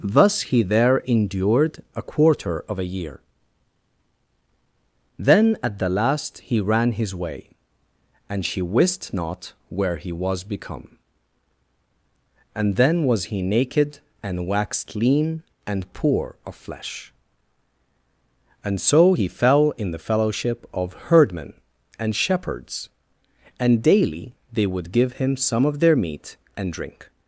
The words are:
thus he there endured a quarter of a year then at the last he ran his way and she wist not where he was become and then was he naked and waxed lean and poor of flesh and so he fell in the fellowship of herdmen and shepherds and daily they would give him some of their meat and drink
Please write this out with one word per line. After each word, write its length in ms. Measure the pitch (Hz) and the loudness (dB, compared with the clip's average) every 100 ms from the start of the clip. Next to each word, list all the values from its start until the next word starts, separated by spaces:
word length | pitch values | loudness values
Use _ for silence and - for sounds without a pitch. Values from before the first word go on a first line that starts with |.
thus 380 | 101 120 196 - | 2 4 4 2
he 220 | - 123 | 0 0
there 340 | 95 107 123 135 | 2 4 4 2
endured 840 | - 117 101 95 95 120 156 - _ | 2 0 2 0 2 2 0 -4 _
a 60 | - | -12
quarter 640 | - - 160 151 98 80 - | -8 2 4 4 -2 -4 -4
of 120 | 95 | -6
a 80 | 92 | -4
year 340 | 92 80 67 _ _ _ _ _ _ _ _ _ _ _ _ _ _ _ _ _ _ _ - | -4 -8 -10 _ _ _ _ _ _ _ _ _ _ _ _ _ _ _ _ _ _ _ -4
then 400 | 104 185 226 220 | 4 6 4 2
at 160 | 120 101 | -4 -2
the 120 | 92 | -2
last 500 | 92 117 147 - - | 0 0 -2 -6 -16
he 200 | - 113 | -2 0
ran 340 | 98 113 120 | 2 2 0
his 200 | 104 104 | -2 -4
way 380 | 90 87 69 - _ _ _ _ _ _ _ _ | -4 -6 -8 -14 _ _ _ _ _ _ _ _
and 160 | 101 | -6
she 200 | 90 98 | -4 -4
wist 500 | 90 107 180 - - | 0 2 2 -2 -6
not 400 | - 82 90 - _ _ | -4 -4 -6 -12 _ _
where 280 | 90 95 85 | -4 -2 -2
he 140 | 90 | -6
was 320 | 85 92 95 | -4 -4 -4
become 540 | 98 101 - 69 - _ _ _ _ _ _ _ _ _ _ _ _ _ _ _ _ | -6 -10 -8 -12 -14 _ _ _ _ _ _ _ _ _ _ _ _ _ _ _ _
and 220 | 107 104 95 | -2 0 2
then 280 | 135 170 | 2 2
was 200 | 143 110 | 2 0
he 180 | - 101 | -2 -4
naked 560 | 92 110 131 156 147 - _ _ | 0 0 0 0 -2 -4 _ _
and 240 | 101 90 90 | -6 -6 -2
waxed 480 | 101 104 - - | -2 -2 -6 -8
lean 480 | 104 120 143 156 160 - _ - | -2 2 2 0 -6 -12 _ -6
and 260 | 98 90 | -6 -6
poor 440 | - 151 107 65 - - | -2 0 0 -2 -10 -14
of 80 | |
flesh 580 | - - 76 - - - _ _ _ _ _ _ _ _ _ _ _ _ _ _ _ | -14 -14 -12 -12 -14 -16 _ _ _ _ _ _ _ _ _ _ _ _ _ _ _
and 180 | 104 98 | -4 -2
so 320 | - 151 180 | 2 4 4
he 160 | 165 92 | 4 -2
fell 460 | - 123 143 151 | 2 2 4 2
in 180 | - 98 | 0 -6
the 140 | 82 | -6
fellowship 600 | - 110 110 107 120 117 - | -2 0 0 -2 -4 -6 -6
of 200 | 92 92 - - | -4 -4 -8 4
herdmen 460 | 165 127 85 73 - _ _ _ - | 6 6 0 -10 -16 _ _ _ -6
and 160 | 110 | -4
shepherds 760 | 107 - 185 - 62 64 - - _ _ _ _ _ - _ | -2 -2 -2 -2 -8 -10 -14 -14 _ _ _ _ _ -20 _
and 240 | 123 113 | 2 4
daily 540 | 135 208 120 78 113 _ _ | 4 4 2 -4 -12 _ _
they 140 | 110 101 | -2 0
would 260 | 92 85 | -2 -2
give 220 | 110 127 | 0 0
him 220 | - 131 135 | 0 -2 -2
some 300 | - 120 143 | -2 0 0
of 140 | 143 | 2
their 160 | 165 147 | 2 2
meat 400 | 85 73 - - _ - | 0 -6 -14 -20 _ -6
and 160 | 95 | -6
drink 380 | 82 71 - - _ | -4 -10 -12 -20 _